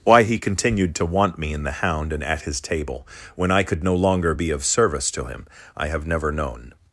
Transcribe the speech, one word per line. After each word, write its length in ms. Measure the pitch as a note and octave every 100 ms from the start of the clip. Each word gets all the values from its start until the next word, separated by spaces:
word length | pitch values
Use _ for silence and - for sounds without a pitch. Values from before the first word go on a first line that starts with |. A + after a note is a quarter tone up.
Why 200 | A2+ A#2
he 160 | A2+ A2
continued 560 | - F#2+ A#2+ G#2+ F#2
to 100 | D2+
want 320 | E2+ F#2+ G2 E2
me 160 | D2+
in 100 | D2+
the 80 | C#2+
hound 400 | C#2+ F#2+ D#2 D#2
and 120 | D2+
at 180 | D2 D2+
his 180 | - C#2+
table, 480 | - E2 C#2 B1+ - - -
when 160 | - F2+
I 100 | F#2+
could 220 | F#2+ F2
no 120 | F#2
longer 380 | F2+ F#2+ F#2 E2+
be 180 | D#2+ E2
of 140 | D2
service 480 | - - A2 D2 -
to 140 | -
him, 200 | B1+ - - - -
I 120 | - D2+
have 200 | D#2 D#2+
never 240 | E2 D2+
known. 420 | D2+ C#2+ A#1 A#1+ - _